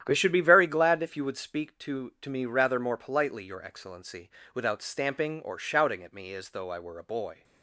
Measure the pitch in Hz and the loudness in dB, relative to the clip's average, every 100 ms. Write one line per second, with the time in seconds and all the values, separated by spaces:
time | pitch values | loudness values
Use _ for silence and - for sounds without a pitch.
0 | - 143 185 175 160 185 175 156 165 165 | 0 2 4 4 8 8 8 4 4 4
1 | 160 147 135 135 - 147 151 _ - 135 | 0 -4 -4 -6 -6 -6 -6 _ -6 -6
2 | 123 _ 143 135 123 123 131 127 123 117 | -6 _ -6 -4 0 2 2 2 0 -4
3 | - 139 147 110 95 92 90 - 95 90 | -2 0 0 -4 -10 -12 -12 -14 -14 -14
4 | 90 90 87 - - 123 113 107 - - | -14 -16 -16 -20 -10 -2 -2 -2 -6 -2
5 | 139 139 156 156 - 92 - 151 151 95 | -2 -2 -4 -4 -8 -8 0 2 2 0
6 | 90 98 92 95 95 101 92 87 87 85 | -10 -14 -12 -12 -10 -10 -8 -8 -8 -14
7 | 82 113 95 82 _ _ | -6 -6 -6 -10 _ _